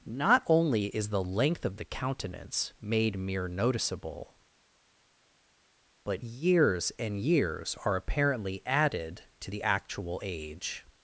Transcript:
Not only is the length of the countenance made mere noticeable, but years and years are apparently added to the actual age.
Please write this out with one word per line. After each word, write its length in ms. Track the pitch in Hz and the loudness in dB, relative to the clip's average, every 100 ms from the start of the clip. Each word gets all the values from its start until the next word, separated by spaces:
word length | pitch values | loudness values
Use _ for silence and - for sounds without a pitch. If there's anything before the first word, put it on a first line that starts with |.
Not 380 | - 123 160 254 - | -8 -2 4 4 6
only 400 | 165 165 113 101 | 4 6 2 2
is 220 | 107 104 | 0 0
the 140 | 104 | 0
length 400 | 92 95 143 170 | 0 2 2 2
of 140 | 107 92 | -2 -4
the 80 | |
countenance 880 | 87 - 131 135 104 85 - - - - | -10 -4 -4 -4 -6 -8 -6 -4 -6 -8
made 360 | 107 110 110 98 | -2 2 2 0
mere 300 | 95 95 90 | -2 -2 -2
noticeable, 880 | 90 117 - - 90 80 76 - _ _ _ _ _ _ _ _ _ _ _ _ _ _ _ _ _ | 0 0 0 -2 -4 -6 -8 -12 _ _ _ _ _ _ _ _ _ _ _ _ _ _ _ _ _
but 220 | - 92 | -6 -4
years 680 | 113 120 170 180 127 87 - - | -6 -2 2 6 6 4 -2 -4
and 220 | 113 101 | -4 0
years 560 | 120 170 87 82 85 - | 2 4 2 -2 -8 -4
are 120 | 107 95 | 0 0
apparently 680 | - - 143 127 98 95 | 0 2 2 0 -4 -6
added 580 | - 139 151 90 80 87 - _ | -2 2 2 0 -6 -10 -16 _
to 100 | - | -8
the 120 | 101 | -2
actual 580 | 107 98 - - 87 87 | 2 2 0 -6 -4 -4
age. 640 | 101 85 78 80 - - - _ | -4 -6 -8 -8 -10 -10 -14 _